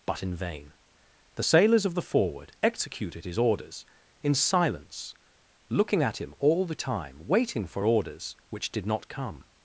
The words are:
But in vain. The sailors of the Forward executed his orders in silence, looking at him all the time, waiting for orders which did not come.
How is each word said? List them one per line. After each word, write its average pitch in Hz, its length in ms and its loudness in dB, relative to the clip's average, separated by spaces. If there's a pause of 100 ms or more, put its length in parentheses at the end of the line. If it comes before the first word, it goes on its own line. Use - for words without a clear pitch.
But - 180 -4
in 92 120 -2
vain. 80 380 -8 (640)
The - 80 -2
sailors 208 440 6
of 170 100 0
the 175 60 0
Forward 78 520 0 (100)
executed 107 640 -4
his 87 120 -4
orders 110 480 0 (380)
in 147 120 2
silence, 135 760 -2 (560)
looking 180 340 2
at 110 180 -2
him 73 180 -8
all 165 260 4
the 165 100 -6
time, 78 420 -4 (100)
waiting 151 400 0
for 98 180 -4
orders 101 520 0 (140)
which - 200 -6
did 95 160 -4
not 110 220 -2
come. 104 380 -8 (180)